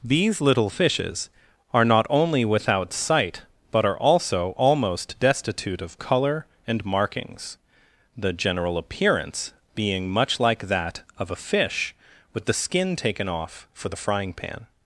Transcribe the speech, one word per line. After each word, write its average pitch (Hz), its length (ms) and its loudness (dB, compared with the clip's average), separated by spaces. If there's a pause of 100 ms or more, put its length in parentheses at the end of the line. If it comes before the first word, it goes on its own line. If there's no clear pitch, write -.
These 170 380 2
little 127 280 4
fishes 92 600 -2 (440)
are 117 120 6
not 110 240 6
only 147 340 4
without 104 480 2
sight - 520 -2 (280)
but 110 140 4
are 98 120 2
also 98 600 2
almost 127 640 2
destitute 107 600 0
of 82 180 -12
color 139 460 0 (220)
and 113 160 -2
markings, - 760 -4 (600)
the 101 160 -2
general 87 440 -2
appearance - 760 -2 (220)
being 95 340 -2
much 110 300 0
like 117 280 0
that 87 340 -4 (160)
of 85 140 -6
a 87 40 -4
fish - 600 -2 (380)
with 110 120 -6
the - 80 0
skin 185 420 -2
taken 101 340 -4
off 82 440 -6
for - 160 -8
the 92 60 -6
frying 98 380 -2
pan. - 320 -12 (200)